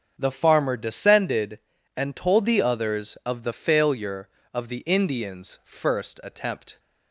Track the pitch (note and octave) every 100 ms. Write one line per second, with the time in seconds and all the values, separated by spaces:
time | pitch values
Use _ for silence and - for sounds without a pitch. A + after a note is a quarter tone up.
0 | _ - C3+ - E3 D#3 C#3 B2 A2+ -
1 | G#3 G#3 F3+ A#2 G#2 G#2+ _ _ _ -
2 | C#3 - F3+ G3+ G#3 A#3 B2 A#2 A2 G#2+
3 | G#2 - B2 B2 A#2 - - D3+ D3+ B2+
4 | G2+ G2 G2+ _ _ B2 A#2+ A#2+ D#3+ F#3+
5 | F#3 B2+ G#2 F#2 F#2 - _ - D#3 A2+
6 | - - G2+ - A#2+ G#2 - - _ _
7 | _